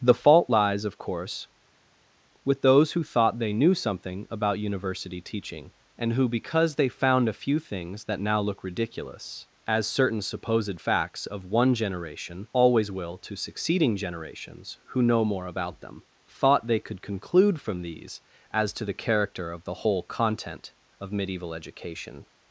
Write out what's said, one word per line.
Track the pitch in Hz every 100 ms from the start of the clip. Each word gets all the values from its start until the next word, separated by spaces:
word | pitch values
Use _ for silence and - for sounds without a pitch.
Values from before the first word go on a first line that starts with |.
The | 123
fault | 120 151 160 -
lies, | 113 104 101
of | 107 -
course, | - 87 92 - - _ _ _ _ _ _ _ _ _
with | 135 135
those | 135 135 156
who | 180
thought | 156 123 113 117
they | 110
knew | 104 156
something | 185 - 95 92 92 -
about | 107 104 101
university | 104 98 92 92 92 90
teaching, | - 107 - 82 69 _ _ -
and | 117
who, | 120 127
because | 117 - 160 165
they | 147 131
found | - 135 127 117
a |
few | 104 - 151
things | - 95 87 104
that | - 101
now | 104 107
look | 101 98
ridiculous, | 95 90 113 - 67 - - - - _ -
as | 110 107
certain | - 127 110
supposed | - 104 - 113 101 90
facts | - 101 82 - -
of | 101
one | 92 110 131
generation | 117 104 92 82 73 - 87 107
always | 127 123 120 104
will | 92 85 92
to | - 98
succeeding | - - - 180 139
generations | 101 90 85 80 - - 85 95 - _
who | 127
know | 120 117
more | 110 98 90
about | 90 87 -
them, | - 58 _ _ _
thought | - 135 139 117
they | 110
could | - 95
conclude | - 98 - 180 208 165
from | - 90
these | 87 82 - - _ _ _
as | 110 107
to | -
the | 101
character | - - 107 101 - 85
of | 85
the | 92 92
whole | 110 95
content | - - 113 104 - 80 - _ _ _
of | 98
medieval | 101 95 90 87
education. | 82 78 - 90 82 - 69 - _ _